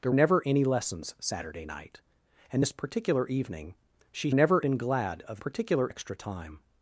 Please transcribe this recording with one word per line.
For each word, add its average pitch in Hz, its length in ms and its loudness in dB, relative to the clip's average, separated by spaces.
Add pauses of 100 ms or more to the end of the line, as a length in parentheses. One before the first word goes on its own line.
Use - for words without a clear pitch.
There 127 120 0
never 156 320 6
any 139 160 4
lessons 120 560 -2
Saturday 80 460 -6
night; 76 360 -12 (520)
and 131 100 2
this - 140 2
particular 147 540 -2
evening 92 460 -6 (380)
she 147 220 -2
never 156 260 6
been 135 160 2
glad 117 540 -2
of 110 100 -8
particular 139 520 -2
extra - 280 -10
time. 82 440 -10 (220)